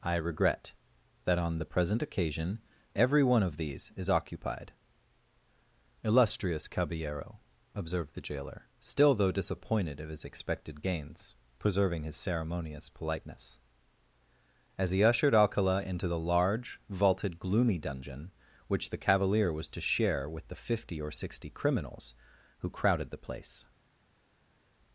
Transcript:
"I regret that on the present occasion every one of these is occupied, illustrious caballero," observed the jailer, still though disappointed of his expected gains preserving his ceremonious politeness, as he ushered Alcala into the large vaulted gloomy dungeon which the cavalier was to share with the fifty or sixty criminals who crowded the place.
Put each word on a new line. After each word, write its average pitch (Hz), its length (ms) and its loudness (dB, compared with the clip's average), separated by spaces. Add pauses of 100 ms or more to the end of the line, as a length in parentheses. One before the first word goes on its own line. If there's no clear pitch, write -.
"I 87 120 0
regret 82 580 0 (520)
that 87 140 4
on 85 200 0
the 82 60 -2
present 92 360 2
occasion 82 580 -2 (360)
every 135 280 4
one 123 200 6
of 80 140 0
these 76 380 -4
is 92 140 -2
occupied, - 640 0 (1300)
illustrious 107 640 2
caballero," 78 720 -4 (360)
observed 85 400 -4
the 76 60 -8
jailer, 69 460 -8 (120)
still 143 340 4
though 98 180 4
disappointed 90 680 -2
of 78 100 -8
his 78 160 -8
expected 76 560 -6
gains 78 560 -4 (240)
preserving 87 460 0
his 78 100 -4
ceremonious 80 760 -4
politeness, 78 680 -6 (1160)
as 92 140 0
he 95 120 4
ushered 120 320 4
Alcala 98 480 4
into 90 240 -4
the 85 120 0
large 90 600 0 (100)
vaulted 95 480 2
gloomy 104 400 2
dungeon 71 540 -8 (380)
which - 220 -2
the - 60 -4
cavalier 98 540 2
was 78 160 -6
to - 140 -8
share 78 480 0
with 80 180 -8
the - 80 -10
fifty 90 460 -6
or 76 100 -4
sixty - 380 -6
criminals - 680 -4 (440)
who 90 100 -4
crowded 82 420 0
the - 140 -12
place. - 400 -8 (1300)